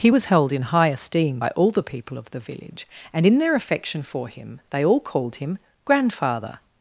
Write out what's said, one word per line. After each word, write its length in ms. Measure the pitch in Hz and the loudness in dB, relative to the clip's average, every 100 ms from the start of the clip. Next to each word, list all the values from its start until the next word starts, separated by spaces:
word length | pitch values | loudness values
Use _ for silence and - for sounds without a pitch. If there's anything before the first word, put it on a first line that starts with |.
He 80 | 233 | 6
was 240 | 254 - | 4 4
held 220 | 180 139 | 4 4
in 80 | 139 | 0
high 260 | 123 170 165 | 0 2 2
esteem 500 | 131 - 165 156 127 | 0 -2 0 0 0
by 100 | 120 - | -2 2
all 140 | 190 | 2
the 100 | 214 | 2
people 380 | - 127 - 127 | -4 -12 -10 -14
of 100 | 127 | -12
the 100 | 131 | -14
village, 480 | 113 - - - - - - | -12 -14 -14 -18 -18 -20 -8
and 100 | 160 | 2
in 140 | 175 254 | 4 4
their 160 | 320 | 2
affection 480 | 294 - 156 - 156 | 0 -2 -4 -4 -10
for 260 | 139 135 120 | -8 -10 -10
him 320 | - 110 120 _ | -14 -16 -18 _
they 160 | 143 | 0
all 160 | 151 269 | 2 2
called 360 | - 147 120 - | 0 -4 -4 -6
him 200 | 143 190 _ _ - | -8 -8 _ _ 0
"Grandfather." 720 | 285 254 - 139 117 101 - _ _ | 2 2 0 -2 -2 -8 -14 _ _